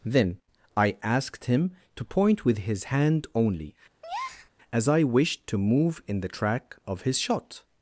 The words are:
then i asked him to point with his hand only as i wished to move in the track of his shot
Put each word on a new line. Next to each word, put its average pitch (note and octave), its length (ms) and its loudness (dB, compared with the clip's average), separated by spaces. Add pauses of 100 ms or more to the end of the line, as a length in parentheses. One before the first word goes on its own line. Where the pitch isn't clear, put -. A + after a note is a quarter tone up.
then A2 340 2 (380)
i G#2 280 2
asked A#2+ 420 -2
him D3+ 260 2 (240)
to - 100 -10
point G#3 380 2
with A2+ 160 2
his G2+ 260 -6
hand D3 500 0
only F#2+ 400 0 (960)
as A#2 160 0
i D#3 140 2
wished C3+ 460 0
to G#2+ 100 -2
move C3+ 480 2
in G2+ 140 -2
the F2+ 120 -6
track - 440 -4 (100)
of G2 160 -8
his C3 160 -2
shot - 440 -6 (180)